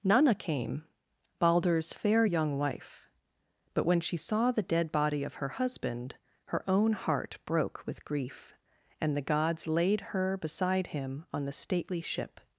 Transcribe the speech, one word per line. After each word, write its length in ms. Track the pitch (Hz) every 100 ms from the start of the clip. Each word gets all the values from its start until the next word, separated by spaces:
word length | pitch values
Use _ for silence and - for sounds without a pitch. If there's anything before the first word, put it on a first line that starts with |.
Nanna 300 | 190 220 294
came, 520 | 202 - 143 123 139 - _ _ _ _ _
Baldur's 560 | 170 170 170 165 156
fair 320 | - 202 226
young 340 | 220 170 151 139
wife; 520 | 143 - - - _ _ _ _ _ _ _
but 100 | -
when 160 | 165 175
she 160 | - 170
saw 340 | - 214 240
the 120 | 233
dead 320 | 175 165 160
body 320 | 151 151 147 139
of 100 | -
her 140 | 135
husband, 680 | - 254 - 123 120 127 - _ _ -
her 180 | - -
own 240 | 190 220
heart 440 | 208 - 135 - -
broke 400 | - 165 113 - -
with 200 | 135 -
grief, 480 | 147 131 - - - _ _ _ _
and 140 | 151 147
the 60 |
gods 460 | 139 151 160 165 -
laid 480 | 160 175 208 - 190
her 220 | 185 190
beside 500 | 156 - 185 190 180
him 380 | 147 135 139 -
on 100 | 147
the 80 | 139
stately 480 | 139 - 180 - 175
ship. 400 | - - 113 - _